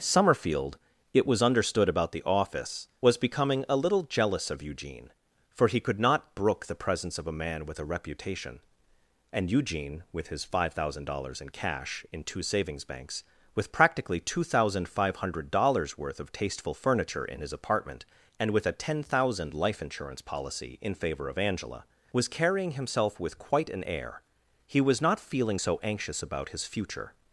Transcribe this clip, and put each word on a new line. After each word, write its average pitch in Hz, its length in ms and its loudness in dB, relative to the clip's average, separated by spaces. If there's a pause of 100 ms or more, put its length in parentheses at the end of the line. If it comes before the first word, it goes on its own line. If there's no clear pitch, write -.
Summerfield, 87 760 4 (340)
it 131 140 6
was 117 160 4
understood 113 440 6
about 85 240 2
the 87 120 -6
office, 92 640 0 (140)
was 123 180 6
becoming 135 500 0
a 139 60 4
little 180 260 2
jealous 107 480 0
of 71 140 -6
Eugene, 69 480 -12 (420)
for 120 140 6
he 113 120 2
could 104 200 -2
not 127 340 2
brook 101 320 2
the - 80 -8
presence 87 460 -2
of 78 80 -8
a 80 100 -6
man 80 300 -6
with 78 100 -10
a 76 80 -6
reputation; 76 760 -6 (720)
and 92 200 0
Eugene, 82 600 -2
with 82 180 -6
his - 140 -6
five 87 300 0
thousand 73 320 -4
dollars 67 340 -6
in 69 100 -12
cash 69 600 -6
in 80 120 -10
two - 180 -6
savings 82 420 -2
banks, - 400 -12 (300)
with - 180 -4
practically 139 480 4
two - 240 -2
thousand 101 460 2
five 98 280 0
hundred 82 340 -6
dollars' 101 480 2
worth 71 200 -8
of 73 120 -10
tasteful - 420 -4
furniture 95 520 0
in 55 140 -10
his 71 140 -6
apartment - 520 -4 (340)
and 110 100 2
with 104 160 4
a 90 60 4
ten 151 320 -4
thousand 117 500 0
life 87 300 0
insurance 69 400 -10
policy 67 580 -8
in 101 140 -4
favor 73 340 -4
of 67 80 -6
Angela, 85 480 -2 (260)
was 123 160 2
carrying 180 440 0
himself 123 480 0
with 85 180 -4
quite - 320 0
an 95 140 -6
air. 65 400 -6 (420)
He 139 160 2
was 135 180 6
not 170 200 4
feeling 110 400 0
so - 260 0
anxious 104 400 -4
about 71 280 -6
his - 140 -6
future. - 500 -6 (180)